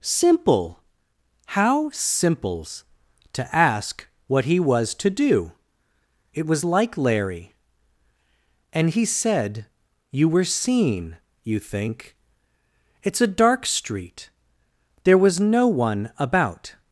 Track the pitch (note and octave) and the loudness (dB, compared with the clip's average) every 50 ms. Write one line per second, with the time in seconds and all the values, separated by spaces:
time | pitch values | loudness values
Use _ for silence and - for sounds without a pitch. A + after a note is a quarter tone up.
0 | - - - - F4 F4 E4+ E4+ - - C3+ G2 F2 E2+ F2 _ _ _ _ _ | -6 -4 -2 2 4 4 4 4 4 2 2 2 0 -6 -12 _ _ _ _ _
1 | _ _ _ _ _ _ _ _ _ - - G3+ G3+ A#3 C4+ D4 D#4 D4+ - - | _ _ _ _ _ _ _ _ _ -6 -2 0 2 2 2 0 -2 -4 -6 -6
2 | - - - - - E3+ E3 - - G2 F2 E2 D#2+ - - - _ _ _ _ | -4 -4 -2 0 0 0 0 0 -4 -6 -6 -6 -10 -14 -18 -20 _ _ _ _
3 | _ _ _ _ _ _ - - C3 - - D#3+ E3+ C#3+ A2 G#2 G2+ - - - | _ _ _ _ _ _ -10 -10 -8 -4 2 2 2 2 2 -2 -6 -10 -12 -14
4 | - _ _ _ _ - C3 C3+ A#2 C#3 E3+ F3+ F3 C#3 B2 A#2 A2+ A2 - - | -18 _ _ _ _ 0 0 0 2 2 0 2 2 2 2 2 0 -2 -6 -2
5 | - G3+ G3 C#4 C#4+ C#4 F3+ G#2 E2+ D#2+ - _ _ _ _ _ _ _ _ _ | -2 -2 0 0 2 2 2 2 0 -4 -14 _ _ _ _ _ _ _ _ _
6 | _ _ _ _ _ _ _ D#3 D#3+ D#3 D#3+ D3 E3+ F3 E3+ G3 A3+ A#3 - F3 | _ _ _ _ _ _ _ -8 -2 -2 -2 0 0 0 0 0 0 -2 -4 -2
7 | C#3 B2 A2 G#2 G2+ F#2+ F2+ E2+ F2+ - _ _ _ _ _ _ _ _ _ _ | 0 0 0 0 -2 -4 -8 -10 -14 -20 _ _ _ _ _ _ _ _ _ _
8 | _ _ _ _ _ _ _ _ _ _ _ _ _ _ - D#3+ D#3+ E3 D#3+ A#3 | _ _ _ _ _ _ _ _ _ _ _ _ _ _ -2 0 0 0 0 0
9 | A3+ - - - - A3+ G#3 D#3+ G#2+ G2+ G#2 A2+ G#2+ _ _ _ _ _ _ _ | -2 -2 -2 -2 -2 0 0 0 -2 -4 -6 -10 -14 _ _ _ _ _ _ _
10 | _ _ - C3+ D#3 E3 D#3+ F3+ F#3 F3 - - - B3 B3+ B3 G#3 C#3 G#2 F2+ | _ _ 0 2 2 4 4 2 0 0 -4 -4 -2 0 0 2 2 0 -2 -4
11 | E2+ E2 E2 - _ _ _ _ _ A2+ G#2+ G#2 - - - G2+ G#2 A2+ A2 - | -8 -12 -14 -18 _ _ _ _ _ -4 -4 -4 -4 -6 -6 -6 -6 -6 -8 -10
12 | - - _ _ _ _ _ _ _ _ _ _ _ _ _ _ _ _ _ _ | -14 -20 _ _ _ _ _ _ _ _ _ _ _ _ _ _ _ _ _ _
13 | - G3+ F#3+ - A#3+ G#3 F#3 - A3+ A#3 B3+ B3+ - - - - - - A2 G2 | -8 -6 0 0 0 0 2 2 4 4 2 0 -4 -6 -6 -6 -6 -8 -8 -8
14 | F2+ F2 _ - - _ _ _ _ _ _ _ _ _ _ _ _ _ _ _ | -10 -12 _ -20 -20 _ _ _ _ _ _ _ _ _ _ _ _ _ _ _
15 | _ F3+ F#3 F#3 F#3+ G3 F3+ E3+ G#3 G#3+ A3+ A#3+ B3 B3 F#3+ B2+ A#2+ A2+ G#2+ G2+ | _ 4 6 6 6 4 4 2 0 2 2 4 2 2 2 2 0 0 -2 -4
16 | G#2 A2+ _ - C#3+ B2 F#3+ F#3 D#3 G2+ E2 - - - - _ _ _ | -6 -8 _ -6 -4 0 0 0 0 0 -4 -10 -18 -20 -20 _ _ _